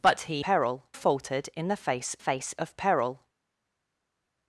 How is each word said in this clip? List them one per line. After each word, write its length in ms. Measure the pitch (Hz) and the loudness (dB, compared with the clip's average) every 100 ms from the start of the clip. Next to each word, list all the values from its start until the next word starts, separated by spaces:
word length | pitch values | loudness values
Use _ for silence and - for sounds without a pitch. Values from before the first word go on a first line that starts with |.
But 200 | 185 - | 4 2
he 220 | - 147 | -4 -4
peril 480 | 143 185 120 127 _ | 2 2 2 -2 _
faltered 580 | - 185 139 - 135 - - | 0 2 2 0 -6 -4 -6
in 120 | 170 | -4
the 80 | 202 | -2
face 380 | - 123 - - | -2 -4 -4 -6
face 360 | - 135 - - | -2 -2 -4 -6
of 180 | 160 - | -8 -2
peril. 480 | 196 160 120 135 _ _ _ _ _ _ _ _ _ _ _ _ | 2 4 2 -4 _ _ _ _ _ _ _ _ _ _ _ _